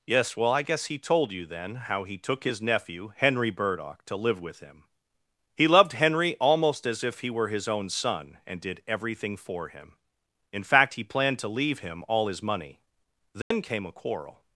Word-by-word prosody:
"Yes. 125 -2 +3
Well, 115 +1 +2
I 145 - +3
guess 155 +1 -2
he 150 - -5
told 155 -3 +1
you 90 -2 -8
then, 85 +6 -10
how 105 -6 -4
he 100 +1 -10
took 130 +8 -4
his 115 -4 -2
nephew, 110 -3 -2
Henry 120 -3 +3
Burdock, 100 -2 -4
to - - -7
live 110 -1 -1
with 85 -2 -12
him. - - -22 0.7
He 155 - +6
loved 190 +4 +9
Henry 160 +2 +3
almost 150 -4 +3
as 115 -2 -3
if 120 -1 -3
he 125 - -4
were 115 -2 -1
his 105 -1 -4
own 105 -3 -2
son, 90 - -3
and 90 0 -9
did 95 0 -8
everything 110 -2 -4
for - - -8
him. - - -20 0.5
In 100 0 -7
fact 135 +6 +7
he 115 - -6
planned 135 +3 0
to - - -5
leave 135 +6 -1
him 85 -2 -11
all 110 -1 +1
his 95 -3 -6
money. 100 -10 -5 0.5
Then 225 -1 -3
came 110 - -5
a 85 - -12
quarrel." - - -8
115 Hz, 200 wpm, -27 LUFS, 100-135 Hz, 0.7 s, loved